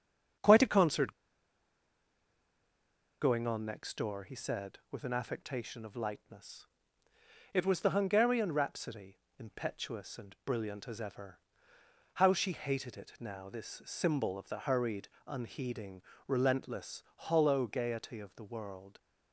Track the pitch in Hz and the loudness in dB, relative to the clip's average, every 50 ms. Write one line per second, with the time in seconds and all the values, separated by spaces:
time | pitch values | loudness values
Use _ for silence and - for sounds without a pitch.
0 | _ _ _ _ _ _ _ _ - 208 214 220 170 - - 208 180 156 - - | _ _ _ _ _ _ _ _ 10 10 10 10 10 6 6 6 6 6 4 0
1 | 135 110 - _ _ _ _ _ _ _ _ _ _ _ _ _ _ _ _ _ | 0 -2 -2 _ _ _ _ _ _ _ _ _ _ _ _ _ _ _ _ _
2 | _ _ _ _ _ _ _ _ _ _ _ _ _ _ _ _ _ _ _ _ | _ _ _ _ _ _ _ _ _ _ _ _ _ _ _ _ _ _ _ _
3 | _ _ _ _ - 135 120 117 117 120 113 110 110 107 107 - - - - - | _ _ _ _ 2 2 2 4 2 0 -2 -2 -2 -6 -6 -8 -10 -12 -6 -4
4 | 123 107 101 98 98 - 135 - - - 123 101 98 98 - - _ _ - 123 | -4 -4 -4 -6 -8 -10 -12 -10 -6 -4 -4 -4 -4 -8 -12 -16 _ _ -10 -8
5 | - 127 123 123 113 - 131 - _ - 139 127 113 - - 123 110 107 101 120 | -4 -2 -2 -2 -2 -4 -8 -8 _ -6 -6 -6 -6 -8 -12 -12 -12 -10 -6 -4
6 | 110 107 107 - _ _ 104 98 - - - - - _ _ _ _ _ _ _ | -4 -4 -4 -6 _ _ -20 -18 -18 -18 -18 -20 -20 _ _ _ _ _ _ _
7 | _ _ _ _ _ - - - - - - 190 160 190 185 - - 185 151 202 | _ _ _ _ _ -20 -20 -20 -20 0 0 2 2 2 0 2 2 2 2 2
8 | 202 185 202 208 233 240 247 240 214 185 143 147 143 - _ - - - 110 110 | 0 4 4 4 4 4 2 0 0 0 2 0 0 0 _ -10 -10 -10 -10 -10
9 | 98 98 - _ _ _ _ - 117 104 _ - - 104 - - - - 123 104 | -14 -16 -20 _ _ _ _ -16 -16 -14 _ -6 -6 -6 -6 -6 -8 -6 -6 -8
10 | 98 - - - 104 98 - _ _ - 127 117 110 104 101 104 - 127 113 101 | -8 -10 -14 -14 -14 -16 -20 _ _ -2 -2 -2 -2 -4 -6 -8 -10 -10 -8 -8
11 | 110 101 - - 101 95 90 _ _ _ _ _ _ _ - - _ _ _ _ | -8 -8 -8 -10 -14 -14 -16 _ _ _ _ _ _ _ -20 -20 _ _ _ _
12 | _ _ _ - 190 185 190 - - 196 170 - - 139 139 131 - 127 - - | _ _ _ 4 6 6 6 4 0 -4 -4 -6 -2 -2 -2 -2 -2 -8 -12 -12
13 | - - - - 117 107 98 95 95 98 104 117 101 - - - - - - - | -14 -16 -14 -10 -8 -8 -8 -8 -10 -10 -10 -10 -10 -10 -14 -14 -14 -12 -4 0
14 | - 170 156 139 113 101 92 98 98 - - 104 - - 131 127 123 117 107 101 | 2 2 2 2 2 0 0 -4 -6 -6 -8 -4 0 2 2 2 2 0 -2 -4
15 | 98 _ _ _ _ - 147 127 120 107 - - 131 123 117 117 104 98 95 92 | -8 _ _ _ _ -8 -6 -6 -6 -8 -6 -6 -6 -6 -6 -6 -8 -10 -12 -14
16 | _ - - - _ - 139 123 131 131 131 135 131 - 120 101 - - - - | _ -20 -20 -20 _ 0 0 4 4 4 4 2 -2 -6 -8 -8 -8 -10 -14 -14
17 | _ _ _ - - - 165 160 151 147 139 135 127 110 - 131 120 120 117 113 | _ _ _ -14 -4 2 4 4 6 4 4 2 0 -2 -2 -4 -2 -2 -4 -6
18 | - - 123 110 104 92 _ - 110 98 117 113 107 101 95 92 95 98 98 - | -6 -8 -10 -10 -10 -12 _ -16 -14 -10 -8 -8 -8 -8 -10 -12 -14 -18 -20 -20
19 | _ _ _ _ _ _ | _ _ _ _ _ _